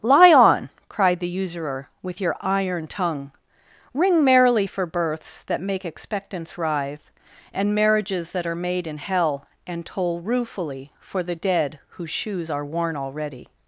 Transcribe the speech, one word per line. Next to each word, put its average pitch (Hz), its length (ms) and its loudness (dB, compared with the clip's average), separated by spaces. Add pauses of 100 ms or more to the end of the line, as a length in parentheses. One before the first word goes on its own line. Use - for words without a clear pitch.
'Lie 320 300 8
on!' 170 380 6 (180)
cried 185 300 2
the 175 100 -4
usurer, 170 580 -4 (140)
'with 185 180 -8
your 180 220 0
iron 185 460 -2
tongue! 147 440 -4 (640)
Ring 339 300 2
merrily 254 420 4
for 185 220 -4
births 160 560 -4
that - 180 -2
make 196 240 -4
expectants 180 720 -8
writhe, 147 540 -4 (420)
and 208 220 0
marriages 208 560 0
that 175 160 -2
are 170 80 -2
made 180 320 -2
in 151 100 -8
hell, 165 480 0 (220)
and 170 180 -6
toll 175 340 -2
ruefully 170 800 -4
for - 220 -6
the 170 140 -4
dead 160 460 0 (100)
whose 165 200 -8
shoes 180 400 -6
are 147 160 -4
worn 165 300 -4
already! 143 540 -8 (180)